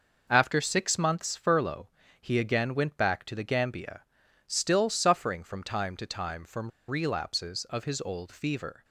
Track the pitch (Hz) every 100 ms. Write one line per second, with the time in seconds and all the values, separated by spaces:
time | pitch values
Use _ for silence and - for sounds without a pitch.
0 | _ _ _ 123 127 151 - 185 - -
1 | 160 170 - - - 165 101 76 85 _
2 | _ _ - 120 113 117 123 131 151 -
3 | 104 90 - 107 104 127 123 90 92 92
4 | _ _ _ _ _ - - 185 220 -
5 | 180 175 113 87 87 95 - 107 98 90
6 | 110 - 87 82 82 117 113 _ - 143
7 | 160 87 78 - 87 92 - 120 147 -
8 | - 90 87 - 147 143 - - _